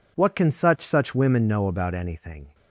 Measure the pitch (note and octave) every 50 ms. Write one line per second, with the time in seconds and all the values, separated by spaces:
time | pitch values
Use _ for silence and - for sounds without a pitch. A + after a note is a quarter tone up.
0 | _ _ _ - F#3 G3+ - - F3+ D#3 C#3 - - E3+ E3 - - - - D3
1 | C3 - - B2+ C3+ C3 B2+ A#2+ A2+ G#2+ G#2 G#2 G2+ G2 F2 F#2+ F2+ F2+ F2 F2+
2 | F2 F2 E2 D#2+ - E2+ D#2+ D2 C#2 C#2+ _ _ _ _